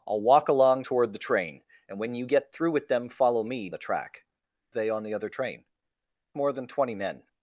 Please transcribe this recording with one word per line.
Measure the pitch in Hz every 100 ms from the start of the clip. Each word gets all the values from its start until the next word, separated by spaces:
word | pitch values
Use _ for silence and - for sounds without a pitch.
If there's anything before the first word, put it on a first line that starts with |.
| -
I'll | 107
walk | 107 143 147
along | 139 131 131
toward | 131 127 117
the | 101
train, | - 110 85 67 _ _ _
and | 98
when | 113
you | 123 123
get | 139 -
through | - 165
with | 147 -
them | 123 120
follow | - 123 120
me | 110 127 95
the | 82
track. | - 87 60 - _ _ _ _ _
They | 117 110
on | 110
the | 107
other | 104 104
train?" | - 123 64 _ _ _ _ _ _ _ 147
"More | 143
than | 131 123
twenty | - 127
men." | 101 95 71 _ _